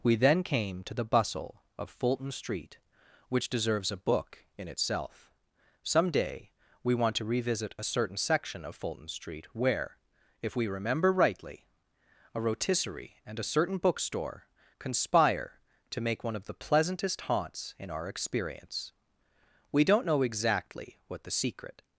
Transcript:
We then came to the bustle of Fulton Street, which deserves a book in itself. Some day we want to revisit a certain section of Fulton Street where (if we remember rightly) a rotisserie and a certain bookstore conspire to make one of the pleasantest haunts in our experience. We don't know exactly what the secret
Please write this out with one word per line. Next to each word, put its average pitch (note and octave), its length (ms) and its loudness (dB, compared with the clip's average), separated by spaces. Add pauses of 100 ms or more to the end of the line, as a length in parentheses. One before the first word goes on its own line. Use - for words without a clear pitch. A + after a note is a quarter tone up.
We A#2 120 6
then C#3+ 280 6
came G2 400 -2
to - 120 -10
the A#2 100 -2
bustle - 560 2 (160)
of - 120 -6
Fulton C3 420 -2
Street, - 480 -6 (500)
which B2 200 0
deserves A2 420 0
a G2+ 60 -6
book - 480 0 (120)
in F2+ 100 -8
itself. - 640 -4 (520)
Some F3 260 4
day F#2 400 0 (340)
we B2 120 4
want A#2 220 2
to A2 80 -4
revisit A#2 520 -2
a A2 60 -8
certain G#2 340 -2
section - 480 -2
of D2 140 -10
Fulton E2 320 -6
Street - 440 -10
where A2+ 440 0 (440)
(if A2 140 -6
we A#2 140 0
remember A#2+ 420 0
rightly) C#3 540 0 (680)
a A#2 60 -2
rotisserie A2 840 -2
and A2 140 -8
a G#2+ 100 -4
certain F3 280 2
bookstore - 680 -2 (340)
conspire B2+ 800 2 (300)
to - 100 -6
make A#2 240 -2
one A2+ 140 -2
of G#2 80 -8
the G#2+ 80 -8
pleasantest F3 720 0
haunts - 500 -2
in G2 120 -10
our D#2+ 180 -4
experience. - 840 -6 (760)
We C#3+ 140 4
don't F#3+ 220 4
know D3+ 160 2
exactly A2 840 -2
what F2 180 -10
the - 60 -8
secret - 500 -6 (180)